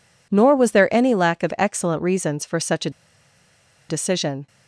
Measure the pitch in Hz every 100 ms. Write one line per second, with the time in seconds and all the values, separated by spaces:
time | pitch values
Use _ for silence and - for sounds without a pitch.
0 | _ _ _ 202 254 277 240 208 190 226
1 | 262 214 170 170 165 - 202 - 180 151
2 | 170 185 165 147 - 165 - 160 165 -
3 | _ _ _ _ _ _ _ _ _ 156
4 | - 180 156 135 143 _